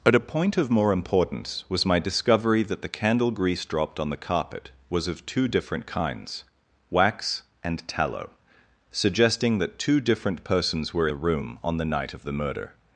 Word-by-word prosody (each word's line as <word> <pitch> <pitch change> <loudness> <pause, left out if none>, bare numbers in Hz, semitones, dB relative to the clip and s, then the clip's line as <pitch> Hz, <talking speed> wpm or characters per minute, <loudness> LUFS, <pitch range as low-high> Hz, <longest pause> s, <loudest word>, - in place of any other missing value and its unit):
But 120 - +8
a - - +8
point 180 - -1
of 155 -9 +2
more 105 -3 +5
importance 90 -1 0
was 90 0 +2
my 90 -2 +4
discovery 110 +5 +3
that 95 -2 -6
the - - -7
candle 120 +3 +2
grease 90 -5 -1
dropped 75 -1 -3
on 75 -1 -2
the 75 - -4
carpet - - -4 0.2
was 85 -1 -1
of 85 - -6
two 130 0 0
different 120 - -2
kinds - - -5 0.5
wax - - +2 0.2
and 85 -1 -5
tallow - - -3 0.6
suggesting 115 0 +3
that 95 - -3
two 145 0 +3
different 110 - 0
persons 85 -4 0
were 85 -2 +2
the 75 - -1
room 80 -1 -2
on 85 -1 -1
the 80 - -1
night 75 -2 -2
of - - -15
the 70 - -6
murder. 70 -1 -5
95 Hz, 180 wpm, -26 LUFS, 80-115 Hz, 0.6 s, But